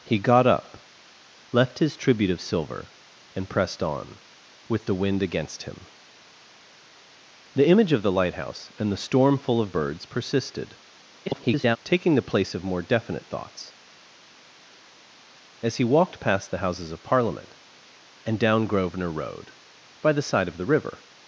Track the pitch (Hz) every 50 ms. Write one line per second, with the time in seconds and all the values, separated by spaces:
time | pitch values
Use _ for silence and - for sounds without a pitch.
0 | - - 117 101 98 113 120 123 123 123 95 - - - - - - - - -
1 | - - - - - - - - - - - 120 131 127 - - 170 147 - -
2 | - 139 123 104 107 92 90 82 - - 110 87 76 64 60 50 - - - -
3 | - - - - - - - 98 95 - - 107 92 - - - 92 80 73 64
4 | 50 - - - - - - - - - - - - - 113 107 - - 101 90
5 | 98 98 98 95 98 87 87 82 78 - - - - - - - 95 - - -
6 | - - - - - - - - - - - - - - - - - - - -
7 | - - - - - - - - - - - 127 139 156 180 220 226 165 151 110
8 | 95 104 92 95 92 87 80 87 69 58 - - - - - - 107 104 101 98
9 | - - - 131 131 139 143 135 - - 120 117 110 95 85 82 76 71 76 87
10 | - - - 123 - - - 135 - - - - - - - - - - - -
11 | - - - - - - - - - 127 117 143 - 117 117 - - - 180 180
12 | - 180 156 127 - - - 107 95 - - 95 85 98 90 90 85 - 123 113
13 | - - 90 67 - - - - - - - - - - - - - - - -
14 | - - - - - - - - - - - - - - - - - - - -
15 | - - - - - - - - - - - - - 117 - - 123 113 131 160
16 | 185 185 - - - 117 98 98 - - - 87 95 92 87 90 87 80 82 -
17 | - - 131 127 120 104 80 - - - - - - - - - - - - -
18 | - - - - - 113 110 101 113 110 110 113 110 101 104 98 92 90 82 92
19 | 90 85 78 78 67 53 50 50 - - - - - - - - - - - -
20 | - 156 151 143 139 - - 107 92 87 78 82 90 110 151 135 - - - -
21 | - - - - -